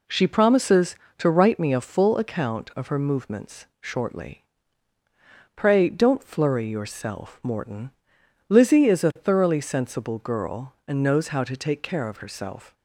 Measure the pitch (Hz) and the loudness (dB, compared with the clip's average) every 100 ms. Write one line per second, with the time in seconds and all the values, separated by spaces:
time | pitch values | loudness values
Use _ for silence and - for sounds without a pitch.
0 | _ - 185 - 220 262 - 185 175 - | _ -2 0 4 4 4 4 2 2 -8
1 | _ _ 175 165 202 - 156 127 - - | _ _ 2 4 4 2 0 -2 -2 0
2 | 202 220 220 - 127 110 - - 127 143 | 2 2 -4 -4 -4 -4 -8 -12 -6 -4
3 | 143 139 - 104 - - - _ - 131 | -2 -4 -4 -12 -12 -20 -20 _ -8 -6
4 | 117 - 69 - _ _ _ _ _ _ | -6 -8 -14 -16 _ _ _ _ _ _
5 | _ _ _ - _ - 214 202 180 170 | _ _ _ -20 _ -2 2 4 2 4
6 | 240 277 - - 147 127 110 107 104 - | 2 2 -4 -2 0 0 -4 -6 -8 -8
7 | 117 90 - - 123 110 - 104 131 _ | -8 -8 -14 -10 -6 -6 -8 -12 -12 _
8 | _ _ _ _ _ 208 254 302 269 180 | _ _ _ _ _ 6 6 6 4 4
9 | 165 - - 190 180 151 - 135 123 - | 0 -2 0 2 2 0 -2 -6 -4 -8
10 | 117 113 - 113 87 107 131 _ - 139 | -8 -8 -6 -6 -4 -8 -14 _ -8 -2
11 | 139 147 160 143 127 131 151 147 - 175 | 0 0 0 -6 -4 -6 -6 -6 -4 -6
12 | 110 101 101 - 98 107 - _ | -6 -8 -14 -10 -10 -10 -18 _